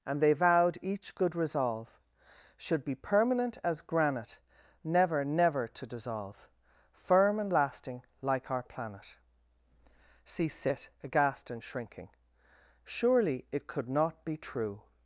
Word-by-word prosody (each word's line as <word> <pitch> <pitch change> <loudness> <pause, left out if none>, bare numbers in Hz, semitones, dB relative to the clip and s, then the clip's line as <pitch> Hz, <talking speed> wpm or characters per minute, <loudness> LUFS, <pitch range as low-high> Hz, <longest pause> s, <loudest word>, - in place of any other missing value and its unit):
And 140 +1 -3
they 150 0 +6
vowed 175 +1 +5
each 195 +1 -5
good 180 -3 0
resolve 130 -9 -2 0.6
Should 160 -5 -1
be 135 0 -4
permanent 240 - +2
as 165 -2 -1
granite, 145 -8 -1 0.4
Never, 165 -3 +3
never, 150 -3 +2
to 115 +3 -9
dissolve, 110 -4 -7 0.4
Firm 200 +3 +4
and 205 -2 -3
lasting 135 -5 0 0.2
like 135 -1 -1
our 130 -1 -2
planet. 110 -7 -11 1.1
See 170 - +1
sit, 140 -2 -1
aghast 140 0 +1
and 115 -2 -9
shrinking! 120 -4 -8 0.7
Surely 235 - +2
it 145 - -5
could 135 -4 -6
not 160 +3 0
be 160 -1 -4
true! 105 -7 -5
145 Hz, 130 wpm, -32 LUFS, 125-175 Hz, 1.1 s, they